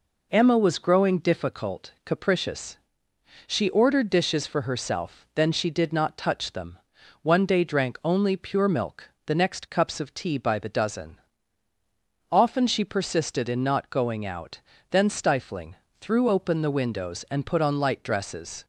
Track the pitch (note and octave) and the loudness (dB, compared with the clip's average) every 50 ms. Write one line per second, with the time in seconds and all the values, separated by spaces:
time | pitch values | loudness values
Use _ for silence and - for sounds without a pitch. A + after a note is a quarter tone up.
0 | _ _ _ _ _ _ - G#3 A#3+ B3+ A#3+ A3+ G#3+ F3+ - - - F3 F3+ F#3+ | _ _ _ _ _ _ 2 6 6 6 6 6 4 2 2 0 2 4 4 4
1 | G3 G3 F#3 E3 - F3+ E3 - - C3 _ - A#2 G2+ F#2 - - - _ _ | 4 4 2 2 2 0 0 2 -2 -6 _ -4 -6 -6 -6 -8 -14 -20 _ _
2 | _ - D3+ - - - F#3 E3+ - - D#2+ - - - - _ _ _ _ _ | _ -6 -6 -2 0 0 0 0 0 -6 -8 -8 -12 -16 -18 _ _ _ _ _
3 | _ _ _ _ _ _ - - - - - - G#3 F#3+ - G#3 A#3 C4+ C4+ C#4 | _ _ _ _ _ _ -20 -20 -12 -8 -2 0 0 2 4 4 4 4 4 2
4 | B3 F#3+ - F3 D#3+ - - D3+ - - - D3+ A#2 B2+ B2+ A#2 - - G#2+ F2 | 0 2 2 2 2 2 -2 -4 -4 -2 -4 -4 -2 -2 -4 -4 -2 -4 -4 -4
5 | E2+ - - - _ _ _ D3+ D#3 D#3+ D#3 - - F3 C#3+ F3 E3+ D3+ E3 D#3 | -4 -8 -12 -20 _ _ _ 0 0 2 2 0 -2 -2 0 0 0 0 0 0
6 | D#3 - _ - - F3 - - - - - G2 F2 E2+ F2 - _ _ _ _ | -2 -2 _ -4 -4 -4 -2 -2 -6 -10 -8 -10 -12 -12 -16 -18 _ _ _ _
7 | - - - _ _ D3+ E3 F#3 G3 F#3 F#3+ F3+ F3 - D3+ C#3+ C3 B2 A#2+ - | -20 -20 -20 _ _ 2 4 4 4 2 2 2 2 2 0 0 0 0 -4 -4
8 | - D#3+ F3+ G3 G3+ G3 F#3+ F3 - - - G3 G3 G3+ F3+ B2 G2 D2 _ - | -2 0 0 2 2 0 -2 -4 -6 -4 -2 0 2 2 2 0 -2 -4 _ -16
9 | - _ _ _ _ - D3+ E3 F3+ F#3+ - - - _ - F3 E3 - - - | -20 _ _ _ _ -2 0 2 2 0 -2 -10 -16 _ 0 0 0 0 -2 -8
10 | D3+ - _ - - F#3 D3 C3 - A#2+ G#2+ G#2 - G#2+ - B2 A2 G#2+ - G2 | -8 -8 _ -8 -6 -4 -4 -2 0 -2 -2 -2 -4 -4 -2 -2 -2 -2 -4 -10
11 | D#2+ D#2+ D#2+ _ _ _ _ _ _ _ _ _ _ _ _ _ _ _ _ _ | -14 -14 -18 _ _ _ _ _ _ _ _ _ _ _ _ _ _ _ _ _
12 | _ _ _ _ _ _ E3 F#3 A#3 A#3 - C4+ B3+ A3+ - - G3+ - - G3+ | _ _ _ _ _ _ 4 4 4 4 2 0 0 0 0 -2 -4 -2 -2 -4
13 | F3+ - - E3+ D3+ - - C#3 A#2+ A2+ B2 B2 C3 C3+ C#3 B2+ - _ - C#3 | -4 0 -2 -2 -2 0 -4 -4 -2 -2 -2 -2 0 0 0 -2 -2 _ -2 -2
14 | B2 A#2+ A2+ G#2+ G#2 G2 F2+ E2+ D#2+ - - - _ _ - _ _ _ - F#3 | 0 0 -2 -4 -6 -8 -8 -10 -12 -14 -18 -20 _ _ -20 _ _ _ 2 2
15 | G3+ G#3 - - - F3 C#3+ B2+ - - G#2 F#2 D#2+ E2 F#2 _ _ _ _ _ | 2 2 0 0 0 0 0 0 -2 -6 -10 -10 -10 -12 -18 _ _ _ _ _
16 | - - G#3+ A#3+ B3+ A#3+ G3+ F#3 - - E3 D#3+ D3+ D3 C#3 C#3 B2+ A#2+ G#2+ G2 | -4 -2 0 2 2 2 2 0 0 0 -2 0 0 0 0 0 -2 -2 -2 -4
17 | F#2 F2 F2 - - _ C#3 C#3+ C3+ - - D#3+ D#3 D3 C#3+ C#3+ C#3+ C3+ B2 - | -6 -6 -8 -10 -10 _ -4 -4 -2 -2 0 0 0 0 0 0 0 -2 -2 -2
18 | _ - A2 G2 G2 - - E2 E2+ - - - - | _ -2 -2 -2 -2 -6 -10 -12 -12 -12 -16 -16 -16